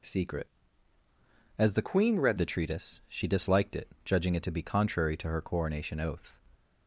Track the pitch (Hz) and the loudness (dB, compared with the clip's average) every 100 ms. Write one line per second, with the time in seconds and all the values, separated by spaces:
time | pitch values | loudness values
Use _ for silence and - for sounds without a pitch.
0 | - 95 85 71 - _ _ _ _ _ | -2 -2 -2 -4 -8 _ _ _ _ _
1 | _ _ _ _ _ - 107 101 - 190 | _ _ _ _ _ 2 2 2 0 2
2 | 226 208 131 98 85 - 80 82 - - | 4 4 2 2 0 0 -2 -2 -4 -6
3 | _ - 85 95 - 95 98 - - - | _ -6 0 0 4 2 2 -6 -10 -18
4 | - 92 90 87 87 82 - 101 107 - | 0 0 2 0 -2 -4 -2 0 2 0
5 | 80 78 82 80 - 87 80 76 - 78 | 0 -2 -2 -4 -2 -2 -2 -4 -6 -4
6 | 80 73 - - - _ _ _ | -4 -6 -12 -20 -20 _ _ _